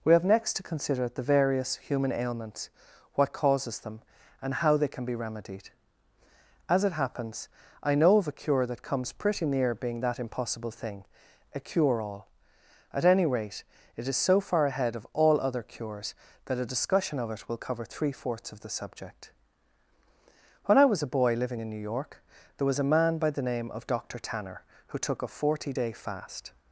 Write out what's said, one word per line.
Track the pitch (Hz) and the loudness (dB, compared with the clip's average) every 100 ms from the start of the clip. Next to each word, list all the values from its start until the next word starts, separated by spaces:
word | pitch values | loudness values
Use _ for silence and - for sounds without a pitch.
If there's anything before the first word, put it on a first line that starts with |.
We | 156 | 6
have | 165 | 6
next | 180 226 - | 6 2 2
to | - | -6
consider | - 156 - 127 123 | -6 -6 -2 -2 -2
the | - | -2
various | 127 143 135 131 127 | 2 4 4 2 -2
human | - - 139 135 | -8 -2 0 0
ailments, | 120 123 117 110 - - _ - - _ | 0 -2 -4 -8 -10 -14 _ -20 -20 _
what | - 139 | 0 0
causes | - 143 139 123 - | 2 2 2 -2 -8
them, | 107 110 _ _ - _ | -10 -12 _ _ -20 _
and | 135 | -6
how | 127 165 | 0 2
they | 151 143 | 4 2
can | - | -2
be | 123 | -6
remedied. | 117 113 110 104 98 - _ _ _ _ _ _ _ _ _ - | -4 -6 -8 -10 -12 -14 _ _ _ _ _ _ _ _ _ 0
As | 185 | 2
it | 196 | 2
happens, | 156 135 - 113 - - _ - - | 0 -2 -2 -8 -8 -16 _ -20 -6
I | - | 0
know | 143 165 214 | 6 6 6
of | 165 | 2
a | |
cure | - - 135 | -6 0 2
that | 123 120 | 2 -4
comes | - 131 123 | -4 -4 -4
pretty | - 208 208 | -2 -2 0
near | 156 135 127 | 0 2 0
being | 113 123 120 | 0 -4 -2
that | 123 120 | -2 -2
impossible | 117 - 120 117 117 | -6 -4 -4 -4 -8
thing, | - 110 101 - _ - _ _ | -6 -8 -8 -16 _ -20 _ _
a | 139 | -10
"cure | - 170 147 117 | -2 2 2 2
all." | 104 101 - _ _ _ _ - _ | -2 -8 -14 _ _ _ _ -20 _
At | 139 | 2
any | 170 190 165 | 4 4 4
rate, | 123 107 - - _ - | 0 -4 -10 -16 _ -16
it | - 123 | -8 -4
is | 131 | -2
so | - 196 | 2 2
far | - 170 | 2 0
ahead | 143 131 123 | 0 0 -2
of | 113 - | -2 -8
all | - 156 151 | 2 4 4
other | 135 120 | 2 -4
cures, | - - 113 104 101 - - _ | -8 -10 -8 -8 -10 -14 -20 _
that | - 123 | -4 -4
a | |
discussion | 123 - - 190 - 143 | -2 -4 0 0 0 -4
of | 113 | -4
it | 107 - | -6 -6
will | 117 | -8
cover | - 120 | -4 -6
three | 113 - 147 | -6 -4 -4
fourths | 135 135 113 - | -2 -6 -6 -8
of | 104 | -14
the | 110 | -10
subject. | - 101 - 92 - - _ _ _ _ _ _ _ _ _ _ _ _ _ | -8 -8 -10 -14 -16 -20 _ _ _ _ _ _ _ _ _ _ _ _ _
When | - 240 | 4 6
I | |
was | 277 196 | 6 4
a | 127 | 0
boy | 139 123 | 2 4
living | 117 123 120 | 4 0 -2
in | 113 | -6
New | 107 | -6
York, | 104 117 147 - _ - - - | -4 -4 -6 -14 _ -20 -20 -2
there | 139 | 0
was | 135 | 2
a | 139 | 4
man | 156 165 165 | 4 4 2
by | 156 | 0
the | 147 | 0
name | 127 120 117 | -2 -2 -4
of | 113 - | -8 -2
Doctor | 120 - 120 | -4 -4 -10
Tanner, | - 113 95 90 _ - _ | -6 -6 -6 -12 _ -20 _
who | 135 | -6
took | - 131 | -4 -4
a | 120 | -6
forty | - 147 151 147 | -2 0 0 -4
day | 135 117 | -2 -4
fast. | 110 - 98 - - - _ _ | -4 -8 -8 -10 -16 -16 _ _